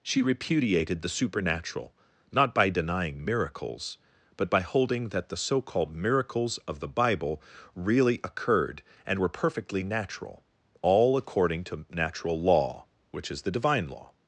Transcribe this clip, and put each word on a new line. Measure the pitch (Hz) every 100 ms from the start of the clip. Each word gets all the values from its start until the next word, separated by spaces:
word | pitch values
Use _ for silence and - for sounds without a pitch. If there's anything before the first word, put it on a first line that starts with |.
She | - 269
repudiated | 131 127 - 160 120 85 80 87
the | 87
supernatural, | - 120 107 90 82 - - 60 _ _ _ _
not | - 135
by | - 98
denying | 87 80 90 82 71
"miracles," | 73 117 78 - 64 58 - - _ _ _ -
but | 98
by | 98
holding | 90 135 127 120 117
that | 95 -
the | 92
so | - 139
called | - 95 78
miracles | 80 101 135 123 120 120 -
of | - 76
the | 73
Bible | 69 120 92 71 78 - - -
really | 92 90 127 123 120
occurred | - - - 104 67 73 _ -
and | - 98
were | 90
perfectly | - 165 - 92 98
natural | 95 110 101 - - - _ _ _ _
all | 87 98 123 135
according | - 101 87 82
to | 87 78 80
Natural | 85 80 - 82 82
Law, | 90 82 65 - - _ _
which | 76 -
is | 71
the | 98
Divine | 107 147 139 76
Law. | 64 - _